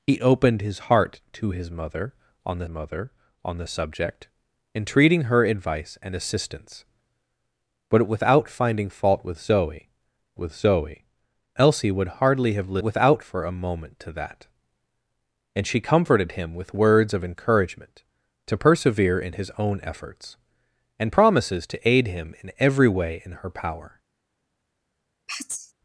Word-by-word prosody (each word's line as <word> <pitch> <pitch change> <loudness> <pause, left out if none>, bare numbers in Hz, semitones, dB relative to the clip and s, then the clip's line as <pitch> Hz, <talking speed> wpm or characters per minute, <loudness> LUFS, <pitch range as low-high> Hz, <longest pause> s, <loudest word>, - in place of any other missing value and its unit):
He 140 - +2
opened 125 -3 +4
his 100 -2 -6
heart - - +2
to 110 -2 -5
his 90 -2 -9
mother 80 -2 -9 0.3
on 95 -1 -5
the 90 -1 -8
mother 85 - -10 0.3
on 90 -1 -7
the 85 -1 -9
subject, 80 -1 -6 0.5
entreating 150 - +4
her 120 -2 +3
advice 80 -8 -4
and - - -11
assistance, - - -7 1.1
but 110 +1 +4
without 125 +6 +3
finding 110 -5 -2
fault 95 0 +1
with 90 -3 -10
Zoe - - -1 0.5
with - - -9
Zoe - - 0 0.5
(Elsie 140 -5 +4
would 95 -1 -4
hardly 130 -4 +3
have 95 -1 -4
without 110 -1 +3
for - - -7
a 90 +1 -7
moment 85 -3 -8
to - - -14
that), - - -12 1.1
and 100 0 -2
she 120 - 0
comforted 120 - +2
him 85 -3 -8
with 90 +3 -13
words 110 +1 +5
of 100 -4 -2
encouragement 95 +2 -2 0.4
to - - -2
persevere 110 - +3
in 90 -2 -9
his 100 -2 -8
own 105 -2 -2
efforts, - - -13 0.6
and 110 +1 -3
promises 100 - +4
to - - -2
aid 125 0 +5
him 85 -4 -9
in 95 - -15
every 135 -1 +5
way 85 -3 -3
in 95 - -16
her - - -12
power. - - -9
100 Hz, 140 wpm, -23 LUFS, 90-120 Hz, 1.1 s, words